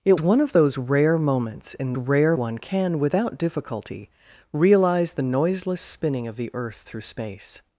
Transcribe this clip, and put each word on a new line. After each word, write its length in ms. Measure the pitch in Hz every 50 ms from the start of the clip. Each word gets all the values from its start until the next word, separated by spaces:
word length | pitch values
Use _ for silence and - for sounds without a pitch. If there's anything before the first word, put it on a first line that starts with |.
| _
It 140 | 196 190 160
one 200 | 156 175 214 269
of 120 | 302 277
those 260 | - 175 151 143 135 139
rare 380 | 127 123 139 143 147 156 165
moments 580 | 165 156 143 135 127 120 110 107 - - - -
in 200 | - 135 127 123
rare 380 | 131 123 127 143 143 151 160 165
one 220 | 139 120 113 113 113
can 400 | - - 190 190 190 180 170 147
without 400 | 143 143 175 190 233 233 - -
difficulty 720 | 170 165 - 151 - - 123 107 - - 95 92 104 _ _ _ _ _ - - _ _ -
realize 600 | 147 165 190 202 196 185 180 175 175 175 165 -
the 100 | - 135
noiseless 580 | 127 127 135 156 180 190 185 - 185 180 170
spinning 460 | - - - - - 156 135 123 117
of 100 | 117 107
the 140 | 117 120 - -
earth 300 | 123 123 113 104 - _
through 160 | - - 113
space. 640 | 104 - - - 113 107 98 101 - - - - _ _ _